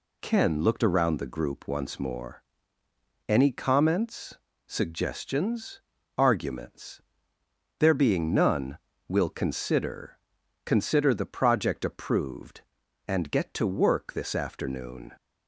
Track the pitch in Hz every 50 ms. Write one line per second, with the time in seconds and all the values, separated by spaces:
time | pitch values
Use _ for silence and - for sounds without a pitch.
0 | _ _ _ _ - - 226 208 131 90 78 76 80 107 120 - 120 98 87 87
1 | 85 85 80 64 69 64 - 80 80 71 69 - - - 71 73 71 64 - -
2 | 69 65 62 60 62 62 - - _ _ _ _ _ _ _ _ _ _ _ _
3 | _ _ _ _ _ - 107 117 139 143 120 - - 131 131 139 151 160 165 190
4 | 233 226 - - - - - _ _ _ _ _ _ _ - - 101 82 78 -
5 | 90 69 64 - - - 131 139 180 226 240 226 - - - - _ _ _ _
6 | _ _ _ - 135 131 117 87 - 69 64 62 60 - _ - - - - -
7 | _ _ _ _ _ _ _ _ _ _ _ _ _ _ _ _ 151 160 156 131
8 | 143 117 98 85 82 80 90 135 175 135 87 71 67 65 71 - _ _ _ _
9 | _ - 90 101 92 80 _ - 101 78 69 - - - 160 139 - 69 55 50
10 | - - - _ _ _ _ _ _ _ _ _ _ - 135 107 - - - 151
11 | 147 143 120 90 95 - - - 135 123 120 107 - 107 87 _ - 87 _ -
12 | - - 127 98 76 67 62 53 - - - - _ _ _ _ _ _ _ _
13 | _ - 95 92 85 - - 135 - _ _ - 127 98 92 110 190 185 110 76
14 | _ - - 80 76 - - 87 73 65 - - 78 67 65 65 62 62 64 62
15 | 58 58 - _ _ _ _ _ _